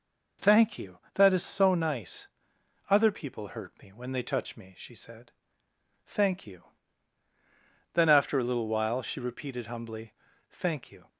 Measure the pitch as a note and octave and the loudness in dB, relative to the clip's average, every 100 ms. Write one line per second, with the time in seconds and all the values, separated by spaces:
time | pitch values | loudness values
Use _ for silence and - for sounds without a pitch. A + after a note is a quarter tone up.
0 | _ _ _ _ G3+ G#3 A3 - F#2+ - | _ _ _ _ 6 6 4 0 -12 -14
1 | _ - G3 F3+ - - F#3+ F3 E3 C3 | _ 4 4 4 -2 2 4 4 0 -4
2 | F#2+ - - _ _ _ _ _ - G3+ | -6 -14 -16 _ _ _ _ _ 0 2
3 | G#3+ F#3+ C3+ - G2+ A#2 F#2+ _ G2 G2 | 2 0 -8 -8 -8 -8 -10 _ -20 -12
4 | B2+ C3 A#2+ C3 - - F#2+ F#2 - A#2 | -6 -4 -2 -2 -4 -14 -18 -16 -14 -14
5 | - A2+ B2+ _ _ _ _ _ _ _ | -14 -16 -20 _ _ _ _ _ _ _
6 | _ - G3+ F#3 - F2+ - _ _ _ | _ 0 0 0 -10 -16 -18 _ _ _
7 | _ _ _ _ _ _ _ _ _ - | _ _ _ _ _ _ _ _ _ 2
8 | E3 D3 - C#3 A#2+ B2 A2 A2 A2 B2 | 6 6 4 -2 0 -2 0 0 0 -2
9 | - - B2 - C#3+ B2 A2+ A#2 A2+ A2 | -4 -6 -6 -6 -8 -8 -8 -8 -8 -10
10 | A2+ _ _ _ _ - F3 D3+ - F#2+ | -12 _ _ _ _ -6 -4 -4 -10 -20
11 | - | -20